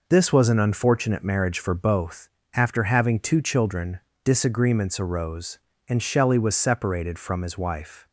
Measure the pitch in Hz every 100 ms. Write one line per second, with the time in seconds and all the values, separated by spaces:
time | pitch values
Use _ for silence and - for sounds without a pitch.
0 | _ 175 180 139 117 113 104 101 120 120
1 | 117 101 98 98 92 85 - 87 107 98
2 | 82 - - _ _ - 120 120 101 123
3 | 120 113 - 165 - 131 110 92 87 90
4 | _ _ - 127 135 110 123 113 95 -
5 | 92 87 82 82 87 - _ _ - 120
6 | - 147 131 123 110 - 131 120 101 87
7 | 85 82 - 90 87 90 90 78 76 -
8 | _